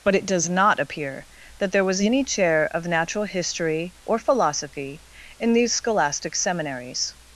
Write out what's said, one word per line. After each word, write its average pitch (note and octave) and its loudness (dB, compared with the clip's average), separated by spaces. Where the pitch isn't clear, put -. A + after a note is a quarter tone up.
But G3 4
it G3 0
does F3+ 0
not F#3+ 4
appear C#3+ -6
that G3 -2
there G3 4
was F#3+ 0
any A#3+ 2
Chair E3 2
of E3+ -4
Natural E3+ 0
History E3+ -4
or A3 0
Philosophy D3 -2
in A#3 2
these A#3 4
scholastic D#3+ -2
Seminaries. C#3+ -4